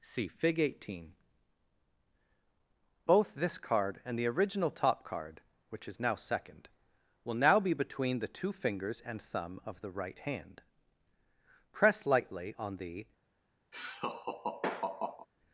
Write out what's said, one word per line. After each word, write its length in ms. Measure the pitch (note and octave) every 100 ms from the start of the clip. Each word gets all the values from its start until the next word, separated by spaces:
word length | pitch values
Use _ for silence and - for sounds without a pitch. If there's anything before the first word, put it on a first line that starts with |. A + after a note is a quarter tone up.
(See 260 | - - F#2+
Fig 300 | - E3 E3
eighteen.) 560 | D3 - - F2+ E2 - _ _ _ _ _ _ _ _ _ _ _ _ _ _ _ _ _ _
Both 300 | - F#3+ G3+
this 240 | C#3 E3 -
card 420 | - A2 G2 -
and 140 | B2 A#2
the 80 |
original 460 | A#2+ B2 G3 G3+ E3
top 320 | - C#3 A#2
card 380 | - F2 D#2 D#2+ _ _ _
(which 180 | A2 -
is 120 | G2
now 160 | A#2+
second) 540 | G2+ - G#2+ - D#2+ - _ _ _ _ _
will 120 | A#2+
now 240 | A#2 C#3+ G#3
be 160 | F#3+
between 420 | C#3+ C#3 - C3 B2+
the 100 | -
two 240 | - G3
fingers 500 | - B2 G2 F#2+ A2+
and 200 | - A2
thumb 400 | - G#2 E2+ F#2
of 180 | - F#2+
the 100 | G#2
right 260 | F#2 F#2+ -
hand. 460 | - A#2 - - _ _ _ _ _ _ _ _ _ - _
Press 360 | - G#3+ - C#3+
lightly 480 | C3 - F#2 F#2 A2+
on 200 | G#2 F#2
the 300 | F2+ F2 A2+ _ _ _ _ _ _ - - - - - - - - - - - - - - - - _ _